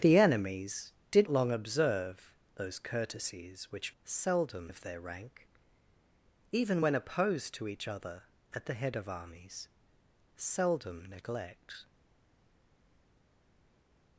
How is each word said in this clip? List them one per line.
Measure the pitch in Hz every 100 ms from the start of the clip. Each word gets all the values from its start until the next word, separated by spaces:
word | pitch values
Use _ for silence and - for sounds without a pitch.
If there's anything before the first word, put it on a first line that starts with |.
The | 170 170
enemies | 208 113 98 95 98 - - _ _
did | 202 202
long | 139 123
observe | 117 107 123 151 98 92 90 - _ _
those | - 95 -
courtesies | - 120 113 - - 92 87 95 -
which | 98 - -
seldom | - - 190 180 151 92 85
of | -
their | 95 87
rank, | 87 87 117 - - _ _ _ _ _ _ _ _ _ _
even | 220 220 180
when | 156 139
opposed | - - 202 160 - -
to | 110
each | 101 -
other | 101 90 87 - _ _
at | -
the | -
head | 117 135 117
of | 98
armies, | 87 85 82 92 - - _ _ _ _ _ _
seldom | - - - 180 160 101 87
neglect. | 92 92 - 120 90 - - - - _ _ _ _ _ _ _ _ _ _ _ _ _ _ _ _ _ _ _ _ _ _